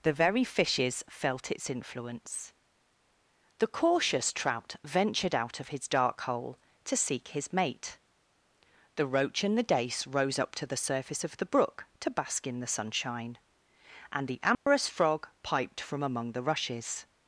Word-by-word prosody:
The 155 Hz, -, +4 dB
very 175 Hz, -, +5 dB
fishes 130 Hz, -, +2 dB
felt 130 Hz, 0 st, -3 dB
its -, -, -4 dB
influence: 120 Hz, -2 st, -7 dB, 1.1 s
the 225 Hz, -, +4 dB
cautious 335 Hz, +9 st, +3 dB
trout -, -, -2 dB
ventured 185 Hz, +2 st, +2 dB
out 115 Hz, +3 st, -1 dB
of 140 Hz, -, -10 dB
his 140 Hz, -4 st, -6 dB
dark 130 Hz, -3 st, +2 dB
hole 120 Hz, -2 st, -4 dB, 0.3 s
to 265 Hz, -, 0 dB
seek 140 Hz, -, +1 dB
his 145 Hz, +4 st, -5 dB
mate, 185 Hz, -8 st, -1 dB, 1.0 s
the 155 Hz, -, +2 dB
roach 135 Hz, +6 st, +1 dB
and 205 Hz, +1 st, +3 dB
the 245 Hz, 0 st, +1 dB
dace 120 Hz, 0 st, +2 dB
rose 135 Hz, 0 st, +1 dB
up 130 Hz, -, -1 dB
to -, -, -4 dB
the 135 Hz, -4 st, -2 dB
surface 135 Hz, -2 st, -1 dB
of -, -, -6 dB
the -, -, -2 dB
brook -, -, +2 dB
to -, -, -1 dB
bask -, -, -2 dB
in 125 Hz, -1 st, -5 dB
the 125 Hz, -, -7 dB
sunshine, 120 Hz, +2 st, -2 dB, 0.7 s
and 140 Hz, -2 st, -2 dB
the 130 Hz, -1 st, -5 dB
amorous 280 Hz, +5 st, +5 dB
frog 155 Hz, -3 st, +2 dB, 0.2 s
piped -, -, -1 dB
from 145 Hz, -1 st, -5 dB
among 120 Hz, -4 st, -2 dB
the 125 Hz, +2 st, -5 dB
rushes. 125 Hz, -5 st, -2 dB
140 Hz, 160 wpm, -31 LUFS, 125-175 Hz, 1.1 s, very